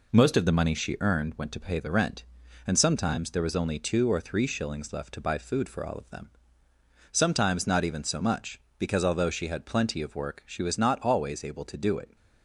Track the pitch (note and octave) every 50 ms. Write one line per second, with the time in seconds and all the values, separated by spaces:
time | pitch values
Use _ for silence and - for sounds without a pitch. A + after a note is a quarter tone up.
0 | _ _ - A2 B2+ D3+ - - F2 F2+ E2+ E2+ E2 D#2+ D#2+ - - - - -
1 | - G#2 F#2 D#2 D2+ D#2+ - - D2+ D2+ - - - - F2+ D#2+ - D2+ E2+ A2
2 | F#2+ - - - - - - - - - - - - - F#2+ - - E3 E3 -
3 | - E2+ D#2+ E2 E2+ - - F2+ E2 D#2+ D#2+ F2+ E2+ E2 D#2 D2 - - - A2+
4 | B2 A#2+ G#2 E2 - - - G2 B2 - - - D#2 D2 D2 D2 D2 - - D2+
5 | C#2+ - - - D2+ D#2 D#2 D2 - - B2 C3+ A#2+ - - - - - - -
6 | - _ - - - - _ _ _ _ _ _ _ _ _ _ _ _ _ _
7 | - _ - - D#3 F3 E3 - A2 F#2+ F#2 F2 - G2+ F2+ F2 E2+ E2+ D2+ D#2
8 | D2+ - - D2+ F2 A2+ - - - - - - _ _ _ _ - - G#2 F#2
9 | F2 F2+ E2+ D#2+ F2 E2+ - - F2 D#2 D#2+ C#2+ - - - A#2 A#2 A2+ - E2
10 | D2+ C#2+ - D#2+ C#2+ C#2+ - - _ - - - F2+ F2 E2+ - A2+ B2 C3+ -
11 | - A#2+ B2+ G2 D2 C#2+ D2 - - D2 D2 D#2 C#2+ - - D2+ E2 G#2+ F#2+ -
12 | - _ - _ _ _ _ _